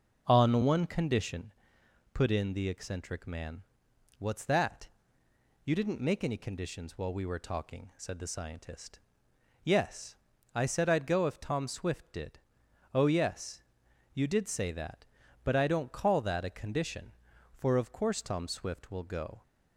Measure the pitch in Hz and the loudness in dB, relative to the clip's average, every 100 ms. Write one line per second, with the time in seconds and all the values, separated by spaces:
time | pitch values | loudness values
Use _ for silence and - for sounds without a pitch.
0 | _ _ - 123 120 120 127 165 175 - | _ _ 6 8 8 6 6 4 2 0
1 | 160 120 - 87 107 _ _ _ _ _ | 2 2 0 -8 -10 _ _ _ _ _
2 | _ - 127 107 98 95 95 90 - 92 | _ 0 2 2 2 0 -2 -4 -6 -8
3 | - 90 - 85 80 85 - _ _ _ | -6 -10 -6 -6 -6 -8 -16 _ _ _
4 | _ _ 101 107 - 156 156 - - _ | _ _ -6 -4 0 0 0 -6 -20 _
5 | _ _ _ _ _ _ - 160 208 180 | _ _ _ _ _ _ -2 -2 0 -2
6 | 131 202 156 104 - 92 90 - 82 - | -2 0 -2 -4 -6 -6 -8 -8 -12 -6
7 | 92 95 92 87 - 85 - 87 92 _ | -4 -2 -4 -6 -4 -6 -6 -14 -16 _
8 | - 90 90 - 82 80 - - - - | -10 -8 -8 -8 -8 -10 -14 -14 -16 -20
9 | _ _ _ _ _ _ - 190 - - | _ _ _ _ _ _ 2 2 2 -10
10 | - - _ _ _ 120 131 - 170 160 | -16 -18 _ _ _ -2 0 0 2 2
11 | 135 180 165 - - 139 139 - 175 160 | 2 2 2 -2 -4 -4 -2 -4 -4 -4
12 | - 85 76 - _ _ _ _ _ 131 | -8 -10 -10 -14 _ _ _ _ _ 4
13 | 147 165 135 - - - _ _ _ _ | 4 4 2 -2 -14 -14 _ _ _ _
14 | _ 135 143 208 214 - 87 82 78 - | _ -2 2 0 0 -2 -2 -2 -8 -10
15 | - _ - _ - 131 143 165 127 - | -20 _ -20 _ 0 2 4 0 -2 0
16 | 202 180 104 87 92 - 107 135 165 - | 4 4 2 0 -2 -6 -4 -2 -2 -6
17 | - - _ - - - 135 127 117 - | -12 -20 _ -20 -20 -4 2 2 2 -2
18 | 220 208 - 92 85 - 95 85 - 92 | -2 -2 -4 -4 -4 -4 -4 -6 -8 -8
19 | 90 87 78 - _ _ _ | -4 -4 -6 -10 _ _ _